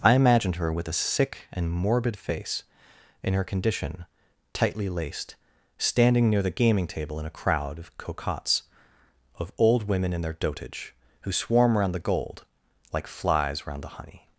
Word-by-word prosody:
I 110 +3 +9
imagined 120 -8 +5
her 80 -2 -1
with 85 +1 -4
a 80 - -5
sick - - +1
and 85 -2 -2
morbid 105 +6 +1
face, - - -4 0.6
in 95 - 0
her 95 - +1
condition, 90 -2 -2 0.5
tightly 100 -2 0
laced, 85 -5 -5 0.4
standing 120 -1 +5
near 105 -2 +3
the 95 - 0
gaming 105 -2 +3
table 75 -1 -6
in 80 - -6
a - - -13
crowd 70 +1 0
of 85 - -15
cocottes, - - -1 0.7
of 85 +3 -6
old 115 0 +5
women 95 -3 0
in 85 -1 -2
their 80 -1 -5
dotage - - -5 0.3
who 100 - -5
swarm 120 +3 +4
round 100 -3 +1
the 90 - -3
gold 85 - -3 0.5
like - - -3
flies 75 -2 0
round 70 0 -8
the - - -12
honey. - - -16
95 Hz, 165 wpm, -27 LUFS, 85-110 Hz, 0.7 s, I